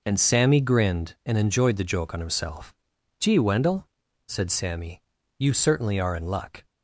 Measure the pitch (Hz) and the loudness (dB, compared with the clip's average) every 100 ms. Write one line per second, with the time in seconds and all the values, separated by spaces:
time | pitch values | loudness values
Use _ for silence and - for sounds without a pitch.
0 | - 98 - 120 131 147 127 120 101 87 | -2 0 2 4 4 4 4 2 2 0
1 | 82 - - 110 107 120 127 98 87 95 | -4 -8 -2 0 2 2 2 0 -2 -4
2 | 82 85 82 - 80 78 - _ _ _ | -4 -8 -6 -6 -6 -10 -16 _ _ _
3 | _ _ 214 208 104 101 156 190 - _ | _ _ 2 4 4 2 0 -2 -8 _
4 | _ _ - - 87 - 92 85 82 82 | _ _ -12 -6 -4 -4 -4 -6 -8 -14
5 | _ _ _ _ 139 123 - 156 113 98 | _ _ _ _ -2 2 0 0 0 0
6 | 90 85 82 95 - - _ _ | -2 -2 -4 -6 -6 -20 _ _